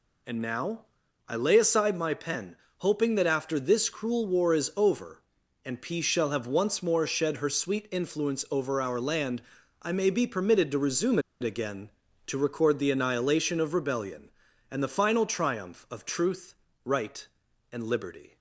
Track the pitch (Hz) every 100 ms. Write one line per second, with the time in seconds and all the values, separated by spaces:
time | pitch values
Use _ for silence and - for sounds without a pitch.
0 | _ _ - 117 113 113 160 226 _ _
1 | _ _ - 117 135 208 214 220 208 175
2 | 160 143 165 139 95 82 _ _ 190 208
3 | 233 214 175 156 - 156 131 220 - -
4 | 220 240 208 180 170 160 135 - 208 139
5 | 87 80 _ _ _ _ 135 123 - 170
6 | 151 170 151 143 120 147 208 - 175 165
7 | 151 - 156 135 139 - 165 208 208 185
8 | 165 151 143 135 - 139 131 135 127 123
9 | 131 160 139 120 - - _ _ 170 185
10 | 190 185 240 190 196 214 156 143 143 131
11 | 226 202 - _ 120 107 107 98 104 _
12 | _ _ - 135 143 - 160 139 143 135
13 | 127 123 131 160 - 170 156 170 143 120
14 | 98 78 - _ _ _ _ 135 139 -
15 | 208 226 220 - 156 117 92 85 - 113
16 | - - 175 180 - _ _ _ 123 135
17 | 107 - - _ _ _ _ 120 113 117
18 | 95 78 - _